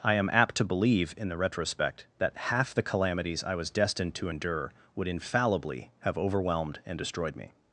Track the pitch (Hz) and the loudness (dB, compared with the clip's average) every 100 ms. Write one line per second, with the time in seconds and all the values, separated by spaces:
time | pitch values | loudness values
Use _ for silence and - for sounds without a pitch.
0 | 113 104 98 117 117 - 98 92 117 104 | 4 4 4 4 4 2 0 4 4 4
1 | 82 - 101 85 92 - 80 - 71 - | 2 -2 -6 -2 -2 -2 -6 -2 -2 -2
2 | - _ 92 - - 123 131 - - 98 | -20 _ -2 -2 -2 0 2 0 0 0
3 | 95 87 85 80 90 90 85 104 101 - | 2 0 -2 -4 -4 -4 -2 2 2 2
4 | 87 - 90 78 87 82 67 - _ - | -4 -2 -6 -4 -4 -4 -6 -12 _ -6
5 | 90 87 - 123 123 95 76 64 - _ | -4 -4 0 2 2 0 -2 -8 -12 _
6 | 98 82 98 98 90 82 78 73 - 82 | -4 0 0 0 0 0 -2 -8 -10 -6
7 | 78 - 80 71 50 _ _ | -6 -4 -6 -6 -16 _ _